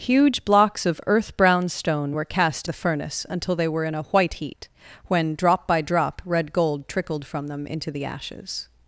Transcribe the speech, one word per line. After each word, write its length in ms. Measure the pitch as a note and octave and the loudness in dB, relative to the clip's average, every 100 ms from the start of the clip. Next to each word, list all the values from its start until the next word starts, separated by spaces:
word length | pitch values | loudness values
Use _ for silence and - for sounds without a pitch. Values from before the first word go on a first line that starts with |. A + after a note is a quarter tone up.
Huge 420 | - C4 C#4+ - | 4 4 4 2
blocks 420 | - G3+ G#3 - F3+ | 4 6 6 2 -2
of 120 | D#3+ | -2
earth 320 | - G#3+ G#3+ - | 2 0 0 4
brown 320 | F#3 F3+ F3+ | 4 4 0
stone 460 | - - D3+ C#3+ | -4 -2 -2 -2
were 100 | D3+ | -4
cast 460 | D#3 F3+ E3 - | -4 0 0 0
the 80 | - | -8
furnace 540 | - F3 D3+ D3 - - | -4 -2 -2 -4 -8 -6
until 280 | F3+ - E3+ | -6 -4 -2
they 100 | E3 | 0
were 180 | D#3 | -2
in 120 | D#3+ D#3 | -2 -4
a 80 | |
white 300 | D3 G3 F3 | 2 2 2
heat, 340 | - D3+ - - _ - - - | -2 -10 -12 -20 _ -20 -20 0
when 260 | F3+ D#3+ | 0 0
drop 320 | D#3 F3 F#3 - | 2 2 2 2
by 160 | E3 | 0
drop 400 | D3+ E3+ C#3+ - | 2 0 0 -4
red 280 | F#3 E3+ D#3 | -2 -2 0
gold 340 | - D#3+ D3 C#3 | 0 0 -2 -4
trickled 400 | F#3+ E3+ D3+ C#3 | -6 -4 -6 -6
from 220 | D3+ D3 | -8 -6
them 180 | C#3+ D3 | -8 -6
into 240 | D#3 D#3 | -6 -6
the 140 | C#3+ | -6
ashes. 640 | C3+ C3+ - - F#3+ - - _ | -8 -8 -12 -14 -10 -12 -12 _